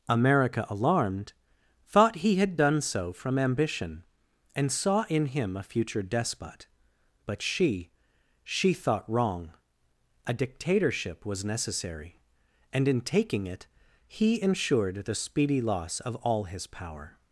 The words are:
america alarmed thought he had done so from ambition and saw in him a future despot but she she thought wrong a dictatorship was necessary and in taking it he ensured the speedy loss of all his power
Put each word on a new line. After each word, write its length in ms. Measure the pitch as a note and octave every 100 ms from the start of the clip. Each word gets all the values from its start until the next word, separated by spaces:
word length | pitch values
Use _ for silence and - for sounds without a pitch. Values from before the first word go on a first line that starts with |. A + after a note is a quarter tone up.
| -
america 580 | A#2 C3 C#3 B2+ A#2+ -
alarmed 640 | G2+ C3 F3+ G#2 F#2+ G#2 _ _ _ _ _ _
thought 300 | G3+ A3+ G3+
he 200 | G3+ F#3
had 200 | G3+
done 260 | D#3+ D3 D3+
so 320 | - G#2 F2
from 240 | - C3 C3+
ambition 680 | C3 B2+ D3+ - E2+ D#2+ - _ _ _ _
and 160 | - C#3
saw 340 | - G3 G3+ A3
in 180 | D#3+ D3
him 300 | C#3 G2+ F#2+
a 60 |
future 400 | - A2+ A2+ A2
despot 640 | F#2+ A#2 A#2 - C#2+ - - _ _ _ _ _
but 160 | - G#2
she 500 | - - F3 F#2+ F2 _ _ _ _ _
she 280 | - - F#3
thought 340 | E3+ - G#2+ -
wrong 440 | A2+ A#2 F2 E2 - _ _ _ _ _ _
a 80 | -
dictatorship 920 | A#2 B2+ - E3 G3+ D#3+ - F#2+ D#2+
was 180 | G#2 G2
necessary 800 | G#2 A2+ - - F#2 D#2+ E2 _ _ _ _ _ _
and 160 | C3 C3+
in 140 | B2+
taking 440 | - F#3+ A3 G#2
it 220 | F#2+ F#2 - _ _ _ _
he 340 | - G#3+ A3+
ensured 640 | F#3+ F#3 - C3 G2 F#2+ G2
the 100 | G#2
speedy 440 | - - C#3+ C#3
loss 400 | A2+ F#2+ E2 -
of 120 | B2 A2+
all 260 | A#2+ A2
his 240 | F#2 F#2 -
power 500 | - F2 D2+ D2 _ _